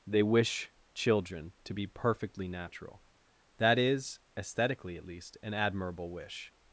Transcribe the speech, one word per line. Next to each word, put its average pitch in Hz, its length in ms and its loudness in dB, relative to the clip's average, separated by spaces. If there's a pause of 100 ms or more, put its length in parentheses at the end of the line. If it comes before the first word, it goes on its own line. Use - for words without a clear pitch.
They 104 160 4
wish 113 480 4 (220)
children 90 600 0 (100)
to - 100 -8
be 101 160 -4
perfectly 104 600 -2
natural. 87 560 -10 (540)
That 113 220 6
is 135 420 0 (160)
(aesthetically 101 600 -4
at 80 80 -14
least) 87 380 -14
an 107 100 -6
admirable 92 580 -2
wish. - 420 -12 (200)